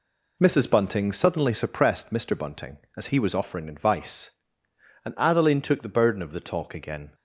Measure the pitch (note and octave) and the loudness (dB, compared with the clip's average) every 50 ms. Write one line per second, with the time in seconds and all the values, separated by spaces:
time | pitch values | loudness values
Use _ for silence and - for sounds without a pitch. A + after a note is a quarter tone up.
0 | _ _ _ _ _ _ _ _ F3+ F3+ - D3 A#2 - - G#2+ G2 F2+ - G#2+ | _ _ _ _ _ _ _ _ 4 6 6 4 4 4 4 2 2 2 -2 -2
1 | G2+ G2+ G2 - - F#3 E3+ D#3+ D3 B2+ A2 - - A2+ - - C#3+ A#2+ G2+ - | -2 0 0 2 2 2 2 2 0 0 0 0 -2 -4 0 2 2 2 2 -2
2 | - - A2 A#2 - - G#2 D2+ D2 D2 D2 - - B1+ D2 - _ _ _ - | -6 -4 -4 -4 -2 -2 -4 -4 -4 -8 -8 -12 -14 -14 -16 -18 _ _ _ -8
3 | - - C#3+ C#3 A2 F#2 F2+ F#2 G2+ - - F2 D#2+ D#2 D2+ - - A2 G2+ D#2+ | -4 -2 0 0 0 0 0 -2 -4 -4 -8 -10 -10 -10 -14 -2 0 0 0 0
4 | C#2+ - - - - - _ _ _ _ _ _ _ _ _ _ _ _ _ _ | 0 -2 -2 -2 -2 -8 _ _ _ _ _ _ _ _ _ _ _ _ _ _
5 | _ A#2+ - - B2 D#3+ E3+ E3+ D#3+ D#3 C#3+ C#3 C#3 - D3 - A#2 G#2+ - A#2+ | _ -12 -4 -2 0 2 2 4 4 4 2 2 2 0 -2 -2 -2 -2 2 2
6 | A#2 A#2 A2 G2+ F2 D2+ D#2 F2 - - - E2+ D#2 - - E2 C#2+ D#2 D#2 D2 | 2 2 2 -2 -8 -8 -8 -8 -8 -6 -6 -6 -8 -8 -12 -14 -10 -10 -10 -10
7 | D2 D2+ _ _ | -12 -16 _ _